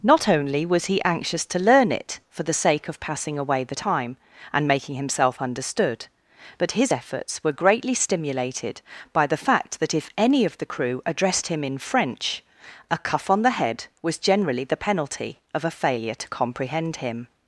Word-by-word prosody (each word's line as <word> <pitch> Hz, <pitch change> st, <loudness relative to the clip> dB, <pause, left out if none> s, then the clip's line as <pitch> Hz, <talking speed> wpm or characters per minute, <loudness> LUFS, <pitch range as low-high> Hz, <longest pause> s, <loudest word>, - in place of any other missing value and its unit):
Not 300 Hz, +2 st, +6 dB
only 145 Hz, -4 st, +2 dB
was 175 Hz, -1 st, +2 dB
he 195 Hz, 0 st, +1 dB
anxious 170 Hz, -2 st, 0 dB
to 180 Hz, -, -2 dB
learn 240 Hz, +5 st, +7 dB
it -, -, -4 dB
for -, -, -8 dB
the 165 Hz, -1 st, 0 dB
sake 150 Hz, +1 st, +2 dB
of 165 Hz, -, -8 dB
passing 155 Hz, 0 st, -5 dB
away 140 Hz, -2 st, 0 dB
the 130 Hz, +2 st, -9 dB
time 130 Hz, -2 st, -2 dB, 0.4 s
and 145 Hz, +1 st, +2 dB
making 140 Hz, 0 st, +1 dB
himself 130 Hz, -1 st, +1 dB
understood, 130 Hz, 0 st, -2 dB, 0.5 s
but 175 Hz, -, 0 dB
his 245 Hz, +8 st, +3 dB
efforts -, -, -4 dB
were 155 Hz, -1 st, +1 dB
greatly 210 Hz, -, +3 dB
stimulated 140 Hz, -, -2 dB, 0.3 s
by -, -, +5 dB
the -, -, -1 dB
fact -, -, +1 dB
that 160 Hz, +1 st, 0 dB
if 155 Hz, -, -2 dB
any 240 Hz, +2 st, +5 dB
of 170 Hz, -, -3 dB
the -, -, -6 dB
crew 125 Hz, +1 st, -3 dB
addressed 185 Hz, +3 st, +1 dB
him 160 Hz, -5 st, -3 dB
in 135 Hz, 0 st, -4 dB
French 255 Hz, -, -1 dB, 0.5 s
a -, -, +1 dB
cuff -, -, -2 dB
on 195 Hz, +3 st, +5 dB
the 255 Hz, 0 st, +5 dB
head 115 Hz, -, -2 dB, 0.2 s
was 165 Hz, 0 st, -2 dB
generally 195 Hz, -11 st, +2 dB
the 145 Hz, +4 st, -1 dB
penalty 160 Hz, -9 st, -3 dB
of 155 Hz, +1 st, -3 dB
a 165 Hz, -, +1 dB
failure 115 Hz, -8 st, -1 dB
to -, -, -9 dB
comprehend 135 Hz, +6 st, -3 dB
him. 120 Hz, -1 st, -7 dB
155 Hz, 185 wpm, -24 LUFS, 135-185 Hz, 0.5 s, learn